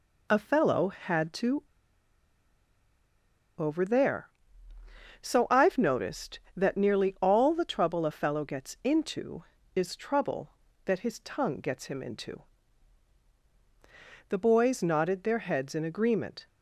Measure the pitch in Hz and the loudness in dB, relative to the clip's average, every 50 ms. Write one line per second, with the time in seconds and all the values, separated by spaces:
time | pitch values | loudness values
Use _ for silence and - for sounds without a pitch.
0 | _ _ _ _ _ _ 214 208 - - 285 311 311 180 - - 165 196 - - | _ _ _ _ _ _ 0 0 2 0 2 2 4 4 2 2 0 -2 -4 -10
1 | - - 175 160 160 165 - - - 240 277 294 _ _ _ _ _ _ _ _ | -6 -2 -2 -2 -2 -4 -6 -4 -2 -2 -2 -2 _ _ _ _ _ _ _ _
2 | _ _ _ _ _ _ _ _ _ _ _ _ _ _ _ _ _ _ _ _ | _ _ _ _ _ _ _ _ _ _ _ _ _ _ _ _ _ _ _ _
3 | _ _ _ _ _ _ _ _ _ _ _ - 160 151 151 170 185 190 233 254 | _ _ _ _ _ _ _ _ _ _ _ -4 -4 -4 0 -2 0 2 2 2
4 | 277 220 120 85 - _ _ _ _ _ - - - - - - - - - - | 2 2 0 -4 -8 _ _ _ _ _ -20 -20 -20 -20 -20 -20 -20 -20 -20 -20
5 | - - - - - - - 247 233 - 247 254 294 381 - - 208 147 131 117 | -20 -20 -20 -18 -10 0 2 2 2 4 6 6 6 6 4 4 2 2 2 0
6 | 98 107 156 - - - - - _ - _ 185 196 185 - 196 202 202 202 196 | -2 -4 -6 -10 -14 -14 -16 -18 _ -18 _ 0 0 0 2 2 2 2 2 2
7 | 196 196 190 - - 185 196 220 254 294 330 320 339 - - - 180 160 170 170 | 2 0 0 0 2 4 4 4 4 4 2 0 -4 -4 0 0 0 0 0 0
8 | 160 151 - - - 151 147 151 147 - 151 131 - - - _ - 247 302 320 | -2 -2 -2 -2 -2 -2 -2 -2 -4 -4 -6 -8 -8 -12 -18 _ -2 0 0 0
9 | 294 - - - - - - 165 - _ _ _ _ _ _ 185 180 180 - - | 0 -2 -8 -8 -8 -10 -12 -14 -16 _ _ _ _ _ _ -2 -2 -2 -6 -16
10 | - - 285 285 - - - - 143 - _ _ _ _ _ _ _ - 190 - | -8 -2 -2 0 0 0 -6 -6 -10 -12 _ _ _ _ _ _ _ -4 -4 -2
11 | - 233 - - _ - - - 269 196 135 - - 147 127 - - - 143 135 | -2 -8 -8 -8 _ -10 -4 -2 -2 -2 -2 -4 -6 -6 -6 -6 -8 -10 -10 -8
12 | 131 123 110 - - - - - - _ _ _ _ _ _ _ _ _ _ _ | -8 -10 -10 -10 -10 -12 -12 -14 -16 _ _ _ _ _ _ _ _ _ _ _
13 | _ _ _ _ _ _ _ _ _ _ _ _ _ _ _ _ - _ - - | _ _ _ _ _ _ _ _ _ _ _ _ _ _ _ _ -20 _ -20 -20
14 | - - - - _ _ 208 190 - 226 226 226 240 262 254 - 196 170 160 151 | -20 -20 -20 -20 _ _ -6 0 4 4 6 6 4 2 2 0 0 2 2 2
15 | 160 175 196 185 - 220 226 226 180 175 165 135 131 139 - 156 156 165 165 208 | 2 0 -2 -2 -2 -2 -2 -2 -2 -2 -2 -2 -2 -4 -6 -4 -4 -4 -2 0
16 | 220 240 226 180 120 87 - - - _ _ _ | 2 2 2 0 -2 -6 -10 -14 -20 _ _ _